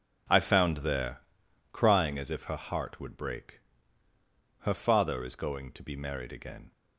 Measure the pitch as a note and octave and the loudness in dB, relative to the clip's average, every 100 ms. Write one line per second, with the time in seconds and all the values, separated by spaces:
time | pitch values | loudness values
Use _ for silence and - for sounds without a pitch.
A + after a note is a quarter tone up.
0 | _ _ - F#2+ - G2 F2+ D2 D2+ C#2 | _ _ 4 4 6 4 4 2 0 0
1 | B1 - _ _ _ _ _ - A2+ G2 | -2 -8 _ _ _ _ _ 2 4 6
2 | D#2 C#2 C#2 D#2 - D#2 - E2 C2+ - | 4 -2 -4 -6 -4 -8 -4 -4 -6 -8
3 | C2+ G#1+ C#2 A#1 - - _ _ _ _ | -12 -6 -6 -6 -12 -20 _ _ _ _
4 | _ _ _ _ _ _ - G2 - A2 | _ _ _ _ _ _ -4 -2 2 4
5 | E2+ C2 B1 - D2+ C#2 C2 - - C#2+ | 4 -2 -4 -6 -4 -4 -8 -12 -8 -6
6 | C#2+ C2+ B1 A#1+ - A1 A1 _ _ | -6 -6 -8 -10 -12 -12 -16 _ _